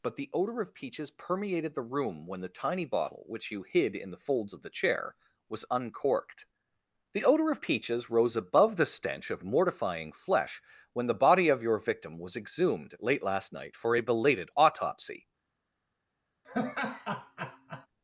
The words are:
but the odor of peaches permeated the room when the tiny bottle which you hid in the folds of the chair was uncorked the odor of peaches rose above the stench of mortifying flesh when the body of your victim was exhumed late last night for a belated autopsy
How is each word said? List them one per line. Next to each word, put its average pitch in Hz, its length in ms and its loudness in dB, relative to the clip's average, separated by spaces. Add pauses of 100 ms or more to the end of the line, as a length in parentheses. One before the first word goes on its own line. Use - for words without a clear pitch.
but 117 120 -4
the 139 180 -8
odor 220 280 -2
of 185 120 -6
peaches 139 380 -10
permeated 175 640 -4
the 135 80 -2
room 113 420 -4
when 92 160 -8
the 92 80 -6
tiny 165 360 -4
bottle 87 420 -2
which 104 240 -8
you 101 120 -6
hid 127 320 0
in 95 160 -8
the 87 60 -12
folds 117 360 -2
of 87 100 -16
the - 60 -12
chair - 460 -2 (320)
was - 220 -8
uncorked 123 760 -2 (680)
the 208 120 -2
odor 311 260 6
of 214 100 -2
peaches 117 480 -2
rose 117 280 4
above 185 400 4
the 165 100 4
stench - 460 -4
of 82 120 -6
mortifying 95 680 0
flesh - 500 -2 (320)
when 123 140 0
the 117 60 2
body 160 340 6
of 131 120 4
your 113 200 2
victim 85 400 -4
was 90 160 -10
exhumed 107 640 -2
late 131 240 0
last 95 280 -2
night - 240 -12
for 117 200 0
a 120 80 2
belated 113 520 2
autopsy - 720 2 (2750)